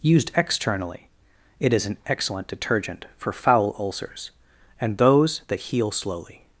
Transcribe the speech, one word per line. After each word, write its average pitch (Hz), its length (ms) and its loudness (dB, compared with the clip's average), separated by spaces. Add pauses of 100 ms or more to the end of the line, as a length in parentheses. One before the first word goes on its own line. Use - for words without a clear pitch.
Used 156 340 4
externally, 98 720 -2 (500)
it 131 120 2
is 107 140 2
an 101 220 -8
excellent 98 400 -4
detergent - 580 -4 (120)
for - 140 -6
foul 107 460 2
ulcers, - 540 -8 (480)
and 107 180 -2
those 143 500 4
that - 220 -6
heal 113 220 -2
slowly. - 540 -8 (140)